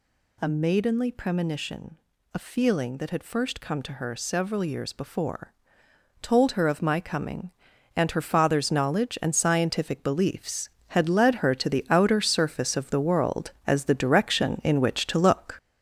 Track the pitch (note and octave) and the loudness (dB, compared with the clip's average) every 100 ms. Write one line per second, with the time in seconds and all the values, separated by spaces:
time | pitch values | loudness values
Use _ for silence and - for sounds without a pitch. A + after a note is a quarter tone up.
0 | _ _ _ _ D#3 D3+ E3 F#3+ A#3 A#3 | _ _ _ _ -4 0 2 2 0 0
1 | B3 - F#3 F3 E3+ D3 - - - D#3+ | -2 -4 -4 -2 -2 -4 -8 -12 -14 -20
2 | _ _ _ - - - B3 F3 B2 C3+ | _ _ _ -14 -6 0 2 2 -2 -6
3 | D3+ F3 - A3+ B3+ - - D#3 C3+ C3 | -6 -6 -4 -4 -4 -6 -6 -6 -6 -8
4 | B2 A#2 - F3 F#3+ G#3+ E3+ B2 A#2 - | -8 -6 -4 -4 -2 -4 -4 -4 -8 -10
5 | - - D3 - - _ _ _ _ _ | -8 -4 -4 -6 -14 _ _ _ _ _
6 | _ _ - A#3+ C4 - D#3+ D3 D#3+ D#3 | _ _ 2 4 4 2 0 2 0 -2
7 | - D3+ D3+ - F3+ _ _ _ _ - | -2 -6 -6 -8 -12 _ _ _ _ -2
8 | E3 E3 - E3 D#3+ D3+ C#3 D3 C#3 F3 | 0 -2 0 2 4 2 0 0 2 0
9 | B3 - E3 D#3 E3+ E3+ E3 - D#3 - | -2 -2 -2 0 2 2 2 -2 -4 -4
10 | C#3+ C#3+ F#3+ - - - - _ _ F3 | -2 0 0 -2 -10 -10 -10 _ _ 0
11 | D#3+ F#3 B3 B3 C3+ C3 D3 C3+ - E3+ | 2 4 4 4 0 0 -2 -2 2 4
12 | G3+ G#3+ - - D#3 - B2+ - C3+ C#3+ | 4 2 0 0 0 -2 -4 -4 -2 0
13 | D3+ F3 C3 - - _ - C#3+ - C#3 | 2 2 0 -2 -8 _ -2 0 2 0
14 | B2+ E3 - - - - - D3 B2+ - | 4 2 2 -2 -2 0 0 2 2 -2
15 | - E3 F#3 - - - _ _ | -4 2 2 2 -4 -20 _ _